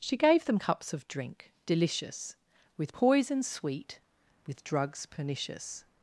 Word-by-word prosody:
She 265 - -1
gave 315 +4 +7
them 235 -7 +3
cups 190 - -1
of 150 -6 -7
drink 135 -2 -9
delicious, 170 -2 0 0.4
With 150 -3 -5
poison 265 - +4
sweet, 145 - -6 0.4
with 140 - -11
drugs 140 -1 -2
pernicious. 140 -4 -6
165 Hz, 130 wpm, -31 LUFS, -, 0.4 s, gave